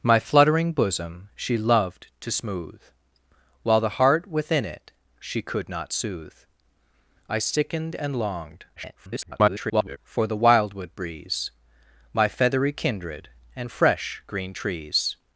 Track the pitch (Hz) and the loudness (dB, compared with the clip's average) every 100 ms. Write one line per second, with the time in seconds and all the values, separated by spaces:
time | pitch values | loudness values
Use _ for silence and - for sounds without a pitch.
0 | 117 113 - 147 147 160 170 156 104 95 | 6 4 6 6 6 4 0 2 0 0
1 | 85 85 98 - - 113 110 117 92 - | -6 -10 -16 -10 -2 0 4 4 2 -6
2 | - _ - - 110 95 82 98 _ _ | -20 _ -6 -6 -4 -6 -8 -14 _ _
3 | _ _ _ _ _ _ 113 110 107 - | _ _ _ _ _ _ 2 2 2 2
4 | 131 160 185 156 151 156 98 - - _ | 4 4 0 -6 0 -2 -2 -10 -18 _
5 | _ _ - 117 - 110 92 87 76 - | _ _ -6 -6 -4 -4 -4 -6 -6 -6
6 | 110 87 78 _ _ _ _ _ _ _ | -4 -6 -10 _ _ _ _ _ _ _
7 | _ _ - 110 - 151 147 160 160 160 | _ _ -6 -4 -2 -2 -2 -4 -6 -6
8 | 147 131 107 90 80 85 - - - _ | -4 -2 -2 -4 -10 -16 -20 -16 -18 _
9 | 104 113 - - 104 98 113 110 98 69 | -12 -10 -10 2 2 2 0 0 0 -10
10 | _ - 110 107 117 117 104 98 90 - | _ -2 0 4 6 6 4 -6 -10 -8
11 | 87 80 87 - - _ _ _ _ _ | -8 -8 -8 -8 -8 _ _ _ _ _
12 | _ 113 107 - 123 131 139 - 147 104 | _ 0 0 2 2 2 -2 -2 -4 -4
13 | 87 73 - - _ - 120 - 160 92 | -6 -10 -14 -20 _ -12 -12 2 4 4
14 | - - - 101 95 98 107 85 76 - | -4 -12 -8 -6 -6 -6 -4 -6 -2 -2
15 | - - _ | -2 -8 _